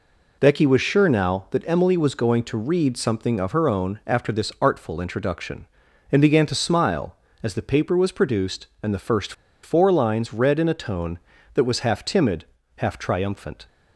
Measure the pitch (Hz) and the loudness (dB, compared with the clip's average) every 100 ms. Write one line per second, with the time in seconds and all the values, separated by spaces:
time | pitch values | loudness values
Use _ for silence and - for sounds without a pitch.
0 | _ _ _ _ 139 147 147 127 - 202 | _ _ _ _ 2 4 4 4 2 2
1 | 190 110 90 95 - - - 175 185 180 | 4 4 2 -2 -4 -6 -2 0 2 2
2 | 147 - 117 120 117 117 117 180 143 120 | 0 0 0 0 -2 -6 -2 0 0 -2
3 | - 110 120 113 92 160 156 98 92 104 | -4 -2 -2 -2 -2 0 0 0 -2 -6
4 | - 120 - 107 104 - 135 - - 82 | -4 -4 -2 -4 -6 0 -2 -2 -8 -8
5 | 87 104 92 82 - - - _ _ _ | -6 -6 -6 -6 -10 -14 -16 _ _ _
6 | _ 139 151 156 143 - - 170 139 80 | _ 4 6 4 2 -2 0 0 0 -2
7 | - _ _ _ 110 - - 143 151 180 | -6 _ _ _ -6 -6 0 0 2 0
8 | 185 - 170 104 95 - - _ 107 98 | 0 0 0 0 -2 -6 -16 _ -4 -4
9 | - 107 - - _ _ - 160 190 175 | -2 -2 -2 -16 _ _ -2 2 4 4
10 | 113 110 113 107 131 147 165 160 - 92 | 2 0 -4 0 0 2 -2 -2 -6 -4
11 | 85 85 _ _ _ - 123 117 120 101 | -6 -8 _ _ _ -2 0 0 -2 -2
12 | - 202 127 82 - _ _ - 113 - | -2 0 0 -2 -8 _ _ -6 -6 -4
13 | - 92 98 98 76 - - _ _ | -4 -2 -4 -6 -10 -14 -20 _ _